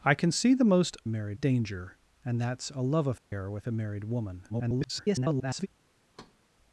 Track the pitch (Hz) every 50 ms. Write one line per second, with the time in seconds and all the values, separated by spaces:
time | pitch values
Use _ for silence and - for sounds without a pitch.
0 | - 135 147 - - 170 - - - 240 262 254 262 214 185 180 170 - - -
1 | _ 113 110 110 107 104 104 - - 139 127 123 113 104 101 90 90 101 - _
2 | _ _ _ _ _ 123 120 117 120 120 127 - - - - 135 127 131 147 165
3 | 147 139 113 - _ _ 104 98 95 98 104 104 - 123 113 110 110 107 104 101
4 | 101 107 117 123 110 98 90 90 92 - 110 120 120 120 123 127 139 - - -
5 | - 208 196 131 127 160 147 131 - - - - 185 - _ _ _ _ _ _
6 | _ _ _ - - _ _ _ _ _ _ _ _ _